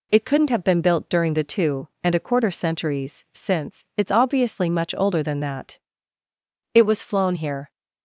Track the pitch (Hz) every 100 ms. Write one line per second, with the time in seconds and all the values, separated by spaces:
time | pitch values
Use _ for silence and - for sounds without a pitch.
0 | _ 220 - 294 294 233 190 175 170 170
1 | - 175 165 156 147 - 160 135 147 _
2 | 180 170 - 247 220 - 165 160 156 143
3 | 135 - _ - - 175 143 - _ -
4 | 202 202 247 269 240 - 170 170 165 -
5 | 196 175 151 147 143 135 - - _ _
6 | _ _ _ _ _ _ _ 233 208 214
7 | - 196 190 175 156 139 139 _ _ _